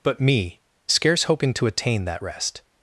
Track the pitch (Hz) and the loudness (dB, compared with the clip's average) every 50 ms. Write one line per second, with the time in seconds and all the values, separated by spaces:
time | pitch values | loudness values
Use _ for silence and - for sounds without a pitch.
0 | _ 147 127 - 135 135 139 113 92 87 - _ _ _ _ _ _ - - - | _ 0 0 2 2 2 4 2 0 -4 -8 _ _ _ _ _ _ -2 -2 2
1 | - 156 170 170 - - 160 143 - 135 120 - 123 110 - - - 123 117 104 | 2 2 2 2 2 0 0 2 2 -2 0 0 0 0 -2 -2 -2 0 -2 0
2 | 92 87 82 - 98 90 - - - - _ - _ _ _ _ | -2 -4 -6 -6 -8 -10 -8 -6 -8 -8 _ -10 _ _ _ _